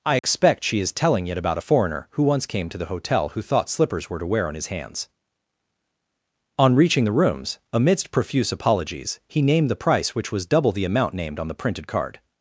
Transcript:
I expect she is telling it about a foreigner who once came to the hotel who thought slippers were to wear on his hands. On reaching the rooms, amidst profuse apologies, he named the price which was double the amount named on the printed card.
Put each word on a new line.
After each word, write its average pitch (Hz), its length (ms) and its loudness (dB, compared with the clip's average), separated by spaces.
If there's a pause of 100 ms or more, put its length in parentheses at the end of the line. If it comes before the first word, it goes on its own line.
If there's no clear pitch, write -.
I 147 120 2
expect - 480 2
she 110 160 0
is 95 120 -2
telling 120 360 0
it 87 100 -4
about 85 220 -2
a - 20 -4
foreigner 87 520 0
who 151 120 -2
once 139 240 0
came 87 220 -4
to 90 100 -10
the 85 60 -4
hotel 87 440 -2
who 110 140 -6
thought - 260 -2
slippers 98 400 -2
were 82 120 -6
to 85 60 -6
wear 98 200 0
on 76 80 -6
his 78 120 -8
hands. 73 420 -10 (1500)
On 131 180 6
reaching 147 300 4
the 104 80 0
rooms, 107 460 0 (140)
amidst 139 380 2
profuse 123 420 0
apologies, 87 760 -2
he 151 160 -2
named 147 260 2
the 117 80 0
price - 380 0
which - 160 -4
was 95 160 -4
double 143 240 2
the 95 140 -4
amount 95 300 0
named 80 260 -6
on 80 80 -6
the 80 80 -6
printed 95 320 -6
card. 71 320 -4 (220)